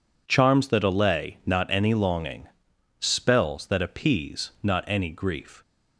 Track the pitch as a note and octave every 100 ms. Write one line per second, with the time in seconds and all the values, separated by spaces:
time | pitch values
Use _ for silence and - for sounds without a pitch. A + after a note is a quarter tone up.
0 | _ _ - - C3 C3+ C3 A2 G2 F#2
1 | G#2 E2 D2+ - - F#2 F#2 G2 G#2+ A2+
2 | F#2+ E2+ D#2 A#1 - _ _ _ _ _
3 | - - - B2 D#2 C#2+ - F#2+ F2 -
4 | D#3 G2+ C#2 - - _ G#2 F2+ - G2+
5 | F2 D#2+ F#2+ D2+ - - _ _ _